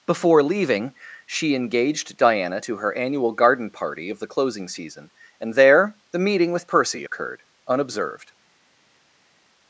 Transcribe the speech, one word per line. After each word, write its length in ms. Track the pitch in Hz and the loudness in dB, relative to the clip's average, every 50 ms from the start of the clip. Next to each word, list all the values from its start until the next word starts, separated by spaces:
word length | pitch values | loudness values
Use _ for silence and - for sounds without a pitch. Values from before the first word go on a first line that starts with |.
| _ | _
Before 380 | - 170 - - 170 165 151 139 | -2 -4 0 4 6 6 6 4
leaving, 500 | 147 196 208 185 135 117 98 110 135 _ - - - - - _ | 2 0 -2 0 0 0 -2 -2 -6 _ -16 -20 -20 -20 -20 _
she 300 | - - - 165 151 139 | -10 -8 -4 -2 -2 -2
engaged 600 | 127 123 110 113 120 123 143 156 151 - - - | -2 -2 -2 0 0 0 0 -2 -6 -8 -12 -2
Diana 420 | - 131 117 110 101 90 87 92 - | 2 2 4 4 2 -2 -4 -6 -8
to 180 | - - 113 98 | -8 -8 -8 -4
her 180 | 107 104 - | -4 -4 -4
annual 360 | 127 123 131 143 139 123 113 | -4 -6 -6 -4 -2 -2 -2
garden 380 | 110 110 120 120 135 123 117 101 | 0 4 4 4 4 2 -4 -12
party 400 | - - 95 78 71 73 82 95 | -8 -8 -8 -8 -8 -8 -10 -10
of 100 | 107 - | -10 -10
the 60 | 110 | -12
closing 420 | - - 147 135 131 110 104 92 87 | -8 -4 -4 -4 -4 -4 -8 -12 -12
season, 420 | - - 85 76 - 76 73 - _ _ - _ _ _ | -12 -12 -14 -14 -16 -20 -20 -20 _ _ -20 _ _ _
and 140 | 110 113 110 | -10 -2 4
there 420 | 131 135 135 143 165 196 214 - _ _ _ | 6 8 8 8 6 4 2 -6 _ _ _
the 60 | - 175 | -6 -2
meeting 340 | 185 208 208 180 170 170 | -2 0 2 2 0 0
with 140 | 175 175 - | 0 -6 -6
Percy 380 | - - 160 123 - - 80 | 0 0 0 0 0 -6 -10
occurred, 420 | 69 - - - 73 62 64 - _ _ _ _ _ | -12 -12 -10 -10 -10 -10 -12 -16 _ _ _ _ _
unobserved. 680 | - 123 135 143 127 113 104 87 69 - - - _ _ _ _ _ _ _ _ _ _ _ _ _ _ _ _ _ _ _ _ _ _ _ _ _ _ _ _ | -4 -2 -2 -2 -4 -4 -6 -6 -6 -8 -14 -20 _ _ _ _ _ _ _ _ _ _ _ _ _ _ _ _ _ _ _ _ _ _ _ _ _ _ _ _